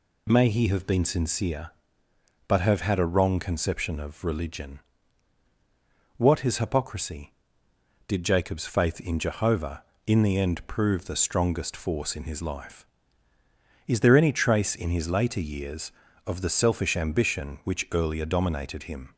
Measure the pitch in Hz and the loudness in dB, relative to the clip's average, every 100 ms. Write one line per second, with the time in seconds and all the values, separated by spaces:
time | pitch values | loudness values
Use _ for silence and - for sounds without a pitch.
0 | _ _ - 120 123 107 110 95 87 95 | _ _ 2 4 4 2 2 0 0 0
1 | 85 87 80 - 90 76 78 _ _ _ | 0 -2 -2 -2 -4 -4 -10 _ _ _
2 | _ _ _ _ - 98 92 101 107 95 | _ _ _ _ 0 2 4 2 2 2
3 | 85 90 95 92 98 82 - 90 - 76 | 2 4 4 2 -2 -2 -2 -4 -4 -6
4 | 73 - 90 78 82 - 69 69 _ _ | -8 -6 -4 -4 -6 -8 -12 -14 _ _
5 | _ _ _ _ _ _ _ _ _ _ | _ _ _ _ _ _ _ _ _ _
6 | _ - 120 151 135 - 110 131 - 92 | _ 2 4 4 0 -2 0 0 -2 -10
7 | - 76 69 _ _ _ _ _ _ _ | -8 -10 -14 _ _ _ _ _ _ _
8 | - 95 90 95 - 80 - - 85 - | -4 -4 2 2 2 -8 -2 0 0 -2
9 | - 82 85 - 110 110 73 71 _ _ | -4 -2 -2 0 0 2 -2 -10 _ _
10 | - 110 107 95 95 85 - - 104 92 | 2 4 4 2 0 -2 -4 -2 0 0
11 | - - - 95 90 82 80 - - 78 | -2 -2 0 2 2 0 -6 -8 -6 -4
12 | 71 76 71 73 80 69 - - _ _ | -4 -6 -8 -6 -6 -8 -12 -20 _ _
13 | _ _ _ _ _ _ _ _ - 113 | _ _ _ _ _ _ _ _ -4 4
14 | 120 135 160 127 - 110 104 - 85 87 | 8 8 6 2 2 2 0 -4 -2 -2
15 | 80 92 117 - 76 71 69 78 - _ | 0 0 0 -2 -6 -6 -8 -10 -12 _
16 | _ _ - 90 90 - 117 110 92 92 | _ _ -8 -4 -2 2 2 2 -2 0
17 | 78 80 - - 71 73 - 92 - 85 | 0 0 0 -2 -8 -8 -4 -4 -2 -2
18 | 82 80 78 90 90 76 69 76 - 71 | 0 -2 -2 0 0 -2 -6 -10 -10 -12
19 | 64 | -12